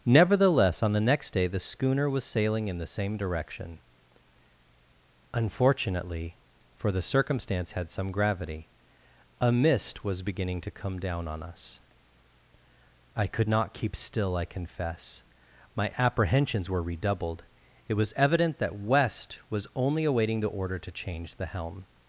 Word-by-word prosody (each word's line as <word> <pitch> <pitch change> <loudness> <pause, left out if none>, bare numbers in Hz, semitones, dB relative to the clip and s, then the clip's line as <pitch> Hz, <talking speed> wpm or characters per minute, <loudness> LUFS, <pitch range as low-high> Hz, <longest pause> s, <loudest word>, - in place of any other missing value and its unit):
Nevertheless, 165 - +7
on 110 -2 +3
the 105 - +3
next 140 +6 +2
day 95 -3 +2
the 90 +2 -2
schooner 135 +8 +1
was 135 -2 -1
sailing 110 -2 +1
in 90 -3 -4
the 85 - -6
same 100 +3 -2
direction. 90 -2 -5 1.6
Unfortunately 95 -8 0 0.4
for 105 - -1
the 95 - -1
circumstance 105 - +1
had 90 -3 -5
some 95 0 -3
gravity 90 -6 -1 0.7
a 120 - +5
mist 125 -1 +3
was 95 -2 -3
beginning 90 -2 -3
to - - -8
come 95 -1 -7
down 85 -3 -4
on 80 +1 -7
us. 85 +1 -9 1.3
I 105 - +1
could 110 +3 -1
not 110 0 +1
keep - - -4
still, 95 -4 0
I 85 - -1
confess. 85 -2 -6 0.5
My 100 0 -1
apprehensions 125 -5 +2
were 90 -2 0
redoubled. 85 -1 -3 0.4
It 110 - 0
was 110 0 +1
evident 160 +2 +4
that 105 - -2
West 130 +5 +2
was 105 -2 -2
only 145 +5 +1
awaiting 110 -6 +2
the 105 -1 0
order 95 -2 -4
to 90 - -11
change 85 -2 -8
the - - -5
helm. 90 +4 -8
100 Hz, 145 wpm, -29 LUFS, 90-120 Hz, 1.6 s, Nevertheless